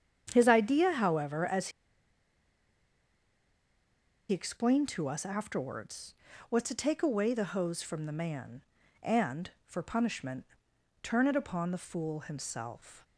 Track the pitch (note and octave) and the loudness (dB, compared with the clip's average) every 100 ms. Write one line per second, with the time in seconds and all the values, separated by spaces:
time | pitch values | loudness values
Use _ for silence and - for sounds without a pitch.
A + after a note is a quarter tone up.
0 | _ _ - B3 A#3+ A3+ G#3 C#4+ F#4 D4+ | _ _ 2 6 8 6 6 4 4 4
1 | G3 D#3 D3 D3+ F3 F#3+ - - _ _ | 2 2 0 -2 0 0 -2 -12 _ _
2 | _ _ _ _ _ _ _ _ _ _ | _ _ _ _ _ _ _ _ _ _
3 | _ _ _ _ _ _ _ _ _ _ | _ _ _ _ _ _ _ _ _ _
4 | _ _ - F#3 - - A#3 C4+ C#4+ - | _ _ -4 -2 -2 0 4 4 2 -2
5 | C#3+ D3+ G3 G3+ G#3+ F3+ C3 A#2 G#2 - | -2 -4 -4 -6 -4 -4 -4 -8 -10 -14
6 | - _ - - - A#3 A#3+ A#3+ C#4 D#4 | -14 _ -20 -20 0 0 0 -2 0 2
7 | D#4+ G#3 G#3+ A#3+ F3+ F#3+ F3 E3+ - D#3+ | 0 2 2 0 -2 0 -2 -2 -6 -6
8 | D3+ D3+ E3+ C#3+ A#2+ A#2+ _ _ _ _ | -4 -4 -4 -6 -8 -14 _ _ _ _
9 | - A3+ D#3 C#3+ F#3 _ _ F3+ D#3 A#3 | 0 2 2 -4 -8 _ _ -8 -4 0
10 | A#3 - C3 C3 - _ _ _ _ _ | 0 -2 -8 -8 -12 _ _ _ _ _
11 | - A#3 C4+ C#4 - F3+ F3 F3+ - F3 | -2 2 4 2 -2 -2 -2 -4 -6 -4
12 | D#3 D#3 - C#3+ - B2+ A#2 A2 - - | -4 -4 -6 -8 -6 -6 -8 -10 -16 -20
13 | _ | _